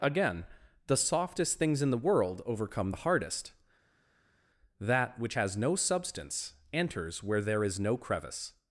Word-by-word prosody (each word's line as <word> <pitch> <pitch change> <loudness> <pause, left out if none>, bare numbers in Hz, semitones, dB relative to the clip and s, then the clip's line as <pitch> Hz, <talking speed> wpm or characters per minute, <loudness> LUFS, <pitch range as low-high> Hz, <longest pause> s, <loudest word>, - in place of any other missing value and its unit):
Again, 140 - +2 0.4
"The 135 - +4
softest 175 +5 +2
things 150 -3 +2
in 140 - +3
the 125 - +2
world 90 -5 +2
overcome 105 -4 -3
the 95 - -6
hardest; - - 0 1.3
that 125 +3 +2
which 115 -1 -4
has 100 0 0
no 140 - +2
substance 180 -1 -1 0.2
enters 90 - -2
where 105 +1 +1
there 105 0 +1
is 100 -2 -1
no 105 +5 +1
crevice." 120 - -5
120 Hz, 145 wpm, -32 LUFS, 100-150 Hz, 1.3 s, The